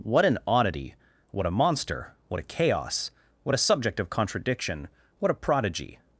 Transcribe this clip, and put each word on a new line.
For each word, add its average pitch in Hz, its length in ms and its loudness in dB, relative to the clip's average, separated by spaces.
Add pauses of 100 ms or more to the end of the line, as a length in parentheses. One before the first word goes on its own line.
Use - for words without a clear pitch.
What 143 220 4
an 127 220 4
oddity, 92 480 2 (340)
what 98 160 -2
a 85 60 0
monster, 117 640 0 (140)
what 92 100 -2
a 85 60 -6
chaos, - 680 -2 (320)
what 127 140 0
a 127 40 0
subject 123 400 0
of 95 120 -4
contradiction, 95 800 -4 (300)
what 196 120 2
a - 40 0
prodigy! 107 640 -2 (200)